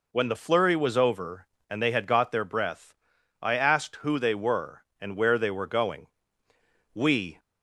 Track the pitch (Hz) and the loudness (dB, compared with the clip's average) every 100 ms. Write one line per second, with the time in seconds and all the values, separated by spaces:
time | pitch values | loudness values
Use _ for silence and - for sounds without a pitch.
0 | _ 120 123 113 - 170 185 165 143 117 | _ -2 -2 -2 2 2 4 2 2 2
1 | 123 95 87 92 _ _ _ 107 117 117 | 2 0 -10 -12 _ _ _ -2 0 -2
2 | 98 117 123 113 98 110 98 78 - _ | 2 2 2 -2 -4 -2 -4 -6 -18 _
3 | _ _ _ _ 110 120 139 151 - - | _ _ _ _ -4 0 2 2 -2 -8
4 | 147 147 120 104 110 110 73 - _ _ | -4 0 0 0 0 -2 -4 -16 _ _
5 | 101 98 113 120 107 95 90 113 110 76 | -10 0 2 2 0 -2 -4 -2 -2 -6
6 | 76 _ _ _ _ _ _ _ _ 107 | -16 _ _ _ _ _ _ _ _ -2
7 | 151 131 90 78 _ _ | 0 0 -2 -14 _ _